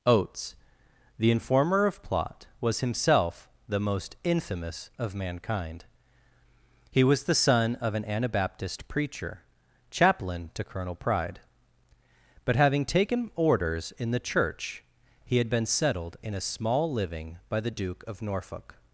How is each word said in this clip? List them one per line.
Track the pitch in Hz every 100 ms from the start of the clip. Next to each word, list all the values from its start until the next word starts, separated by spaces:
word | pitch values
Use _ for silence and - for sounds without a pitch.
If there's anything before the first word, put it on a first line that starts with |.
Oates, | - 113 90 - - - - _ _ _ _ -
the | 113
informer | 117 - 131 156 190
of | 202 -
plot, | - 90 - - - -
was | 117 110
himself | 123 117 - 135 85 - - _ -
the | 101
most | 104 98 - -
infamous | 175 170 - 90 82 - - -
of | 113
mankind. | 98 92 87 - 107 82 82 - _ _ _ _ _ _ _ _ _ _
He | 131
was | 131 139
the | -
son | 165 - 120 113 120
of | 117
an | 107
Anabaptist | 104 104 123 107 95 - 95 - -
preacher, | 147 147 - 85 90 _ _ _ _ _
chaplain | - 180 185 92 87 85
to | -
Colonel | 101 95 90
Pride; | 87 - 98 85 90 _ _ _ _ _ _ _ _ _ -
but | - 123
having | 147 143
taken | 135 180 202 240 233 -
orders | 160 113 85 82 - -
in | 117
the | 120
church, | - 180 87 - - - _ _ _ _
he | - 123
had | 113
been | 117
settled | 113 - 151 90 85 -
in | 110
a | 101
small | - - 113 131 165
living | 123 90 82 80 85 _
by | 110
the | 110
duke | 98 95 90 -
of | 98
Norfolk. | 104 95 - 87 - - _